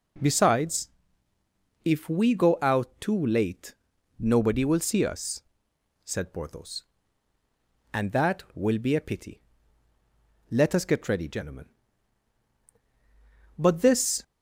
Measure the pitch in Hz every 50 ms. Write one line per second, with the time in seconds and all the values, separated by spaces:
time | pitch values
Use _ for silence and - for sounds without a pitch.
0 | _ _ _ - 139 147 - - 202 127 113 123 151 165 - - - _ _ _
1 | _ _ _ _ _ _ _ _ _ _ _ _ _ _ _ _ _ 165 156 147
2 | - - 160 175 220 240 240 180 180 170 170 - 143 135 135 131 123 _ _ _
3 | - - 214 196 156 117 110 117 107 87 92 _ - - _ _ _ _ _ _
4 | _ _ _ - 117 110 120 120 110 110 107 127 135 143 160 170 - - - 202
5 | 131 - - - - - - - _ _ _ _ _ _ _ _ _ _ _ _
6 | _ - - 101 90 - - 92 78 73 - - - - - - _ _ _ _
7 | _ _ _ _ _ _ _ _ _ _ _ _ _ _ _ _ _ _ - 107
8 | 104 98 101 131 147 175 190 - - _ _ - 90 107 110 110 117 131 143 151
9 | - - 104 90 - - - _ _ _ _ _ _ _ _ _ _ _ _ _
10 | _ _ _ _ _ _ _ _ _ _ - 120 147 160 - 180 - - 151 -
11 | - - 107 92 85 73 - 110 78 76 67 67 - _ _ _ _ _ _ _
12 | _ _ _ _ _ _ _ _ _ _ _ _ _ _ _ _ _ _ _ _
13 | _ _ _ _ _ _ _ _ _ _ _ - 151 180 175 165 - 254 254 247
14 | - - - - - _ _ _